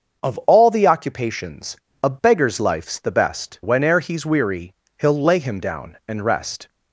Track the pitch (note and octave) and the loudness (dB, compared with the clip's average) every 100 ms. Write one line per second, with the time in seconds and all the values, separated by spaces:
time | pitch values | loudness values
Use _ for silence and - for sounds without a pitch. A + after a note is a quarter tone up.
0 | _ _ C3+ A2+ - G3 A#3 G#3+ F#3+ D#3+ | _ _ -6 -2 4 6 6 4 4 4
1 | C#3 B2+ A#2 - F2+ D2 - - _ _ | -2 -6 -6 -6 -12 -12 -16 -16 _ _
2 | C#3 C3+ A#3 G#3 B2+ G2+ G#2 E2 - - | -2 2 2 4 2 0 -2 -2 -6 -8
3 | A#2 G2+ E2 - - - F#2 B2+ D3+ E3+ | -2 0 0 -2 -14 -12 -2 0 2 0
4 | - E3 D#3 D#3 G#2+ F#2 F2 _ _ _ | -2 -8 -2 -2 -2 -4 -10 _ _ _
5 | D3 D3 C#3 F3+ B2+ G2 F#2+ D#2+ C#2+ D#2+ | 0 2 2 0 -2 -6 -8 -8 -14 -20
6 | - G#2+ G#2 G#2 - - - _ _ | -12 -6 -2 -2 -4 -16 -20 _ _